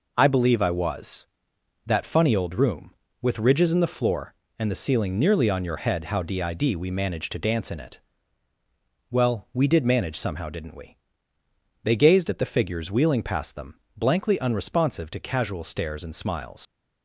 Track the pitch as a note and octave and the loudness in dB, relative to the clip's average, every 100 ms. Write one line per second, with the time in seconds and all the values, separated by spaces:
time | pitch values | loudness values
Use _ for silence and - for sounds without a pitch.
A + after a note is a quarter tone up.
0 | _ - C#3 C3 B2 A2+ F#2+ F2+ E2+ C#2+ | _ 2 4 6 4 4 2 2 -2 -4
1 | - - - _ _ _ _ _ - G#2 | -6 -8 -10 _ _ _ _ _ -2 -2
2 | - E3 D#3+ G#2 F2 F2+ C3 D#2 - _ | 2 2 4 2 0 0 0 0 -12 _
3 | _ _ B2 A#2 A2+ C#3 F3 F3 F3 - | _ _ -4 2 2 4 4 2 0 0
4 | A2+ E2 C#2 _ _ - A2 F#2+ - B2 | 0 0 -6 _ _ -4 -2 0 2 2
5 | G2 F#2+ E3 G3+ A2+ F#2 F2 D#2 A#2+ F2 | 2 2 2 4 2 2 -2 -4 -2 -2
6 | E2 G2+ E2+ F#2 F2 F2 C#3+ F2 F#2 F#2+ | -2 -4 -2 -4 -4 -2 -2 -2 -4 -2
7 | G2 E2 - F2 G#2+ A2+ - E2 B1 - | -2 -4 -6 -4 -2 -2 -4 -8 -10 -18
8 | _ _ _ _ _ _ _ _ _ _ | _ _ _ _ _ _ _ _ _ _
9 | _ B2 B2 A2+ - B2 C#3 D#3+ B2 B2+ | _ 0 2 0 -6 0 2 4 4 2
10 | E2+ - G#2 D2+ D#2+ D#2+ D#2 C#2+ - _ | 0 -2 -4 -4 -8 -8 -12 -16 -18 _
11 | _ _ _ _ _ _ _ _ G#2+ A2+ | _ _ _ _ _ _ _ _ -2 6
12 | D3 F#3 D#3+ F#2+ B2 C3+ F#2+ E2+ D#2+ G#2+ | 6 6 2 -4 0 0 0 -4 -2 0
13 | D#3+ B2+ - E2+ - - C#2 - _ - | 2 0 -2 -4 -4 -8 -14 -18 _ -4
14 | A#2 F3+ G#3+ G3 B2+ G#2+ - E3+ D#3 - | 0 0 0 -2 0 -2 0 0 0 -2
15 | D#2+ - - C3 G#2 F#2 D#2+ - D#2+ D2+ | -6 -10 -4 -4 -2 -4 -6 -4 -4 -6
16 | D#2+ D#2+ G#2+ E2 A#1+ G1+ - _ _ _ | -6 -4 -4 -6 -8 -8 -10 _ _ _